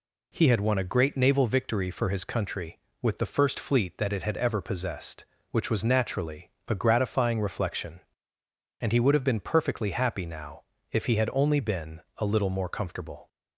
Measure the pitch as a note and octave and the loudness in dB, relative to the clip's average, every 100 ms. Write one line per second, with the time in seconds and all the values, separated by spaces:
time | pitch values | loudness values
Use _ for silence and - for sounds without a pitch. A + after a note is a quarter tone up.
0 | _ _ _ - C3 A2+ G#2+ G2 F#2 B2+ | _ _ _ 2 4 4 2 0 2 2
1 | C#3 C3+ B2+ C#3 A#2+ B2+ - G#2 F#2 - | 2 4 2 4 2 0 0 -2 -2 -2
2 | G2 G2 - A#2+ G2+ G2+ E2 - _ _ | -2 0 -2 -2 -2 -6 -8 -12 _ _
3 | A#2+ - A2 - C#3 - - C3+ F#2 - | -2 -2 -2 2 2 0 0 0 0 -4
4 | G2+ G2 G#2+ G2 A#2+ G#2 - F#2 F#2 D2+ | -2 -2 -2 -2 -2 -2 -2 -2 -2 -4
5 | - - - _ _ A#2 - G#2+ A2+ B2+ | -4 -4 -8 _ _ -2 0 0 2 0
6 | A#2+ - E2 D#2 - _ - G#2 A#2 A#2+ | 0 -4 -6 -8 -16 _ -6 0 4 4
7 | B2+ - A#2+ A2+ G#2 - F#2 - - E2+ | 2 0 0 0 -2 -2 -2 -2 -8 -12
8 | _ _ _ _ _ _ _ _ A2+ A#2+ | _ _ _ _ _ _ _ _ 0 2
9 | B2 C#3+ C3 A2+ - E3 D#3 - G#2 F2 | 4 2 2 -2 0 0 0 -2 -4 0
10 | B2+ G#2 E2+ D#2 D2+ D2 _ _ _ A2+ | -2 -2 -6 -8 -10 -14 _ _ _ -2
11 | - G#2+ A2 C#3 D3 D3 A2 F2+ D#2 D#2+ | 0 0 2 2 2 2 0 -4 -4 -12
12 | _ - G#2 G#2 G2 F#2+ F#2 - F#2 - | _ -4 0 2 2 0 -2 -4 -6 -6
13 | D#2+ D2 - _ _ | -10 -12 -16 _ _